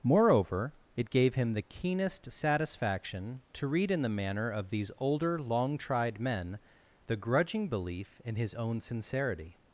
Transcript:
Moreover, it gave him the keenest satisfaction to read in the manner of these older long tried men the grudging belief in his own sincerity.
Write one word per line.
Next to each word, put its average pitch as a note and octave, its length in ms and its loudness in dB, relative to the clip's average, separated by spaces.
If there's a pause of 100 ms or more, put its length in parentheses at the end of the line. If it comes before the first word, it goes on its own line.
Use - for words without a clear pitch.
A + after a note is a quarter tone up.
Moreover, C3 680 4 (220)
it A#2+ 140 -2
gave B2+ 260 4
him A#2+ 180 2
the G#2+ 80 0
keenest F#3 720 -4
satisfaction B2 1080 -2 (120)
to - 120 -4
read F3 240 2
in F3 120 2
the A#2 80 0
manner G#2 400 0
of G2+ 200 -4
these G#2 280 -2
older D3+ 440 0
long B2 340 0
tried A#2+ 440 -2
men G#2 400 -4 (480)
the A#2 100 0
grudging E3 520 0
belief F#2 560 -4
in A2+ 100 -4
his A2 200 -2
own A2+ 260 -2
sincerity. A2 760 -4 (160)